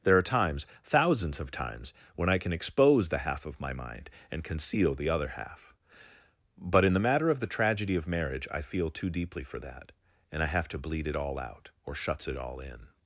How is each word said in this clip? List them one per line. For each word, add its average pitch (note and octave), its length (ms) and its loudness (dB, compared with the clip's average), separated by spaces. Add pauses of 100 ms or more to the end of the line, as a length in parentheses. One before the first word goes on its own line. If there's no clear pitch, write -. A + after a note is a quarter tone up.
There F#2+ 140 8
are F#2 60 6
times F2 420 0 (180)
thousands C#3+ 560 2
of - 120 -8
times A#1 420 -6 (220)
when F2 140 0
I F#2+ 80 4
can F2+ 160 -2
expose C3+ 560 6
the D2 100 -2
half C#2 260 -4
of D2 140 -10
my C2+ 140 -6
mind, A#1 360 -10 (220)
and D#2 120 -6
conceal D#2+ 500 2
the C#2 160 -2
other D#2 200 0
half, - 460 -14 (840)
but F#2+ 280 4
in F#2 80 6
the F#2 60 4
matter C#3+ 300 2
of C#3+ 100 0
the A#2 80 -4
tragedy G#2 480 0
of E2 120 -2
marriage D2+ 440 -4
I D2+ 100 -4
feel E2+ 280 -2
too F#2 200 -4
deeply F2 340 -6
for C2 160 -10
that, B1+ 320 -14 (400)
and D#2 120 -4
I D#2 40 0
have D#2+ 220 0
to - 80 -8
bleed D#2 300 -4
it D2+ 80 -2
all C#2+ 240 -2
out A#1 320 -12 (140)
or C#2+ 100 -8
shuts - 320 -4
it C2+ 100 -4
all B1+ 220 -8
in. B1 320 -14 (140)